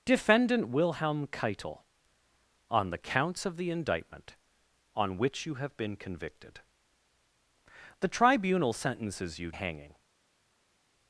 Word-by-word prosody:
"Defendant 240 -2 +5
Wilhelm 150 0 +1
Keitel, 110 -5 -5 0.9
on 95 - +3
the 85 - -5
Counts 165 - -1
of 195 -4 -3
the 180 +1 -3
Indictment 165 -2 -4 0.6
on 100 -3 0
which 130 +8 -1
you 155 -2 -5
have 145 +1 -7
been 105 -3 -4
convicted, 95 -4 -12 1.4
the 190 - +1
Tribunal 190 - +5
sentences 100 - -5
you 85 -1 -8
hanging. 80 -5 -7
140 Hz, 110 wpm, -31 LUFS, -, 1.4 s, Defendant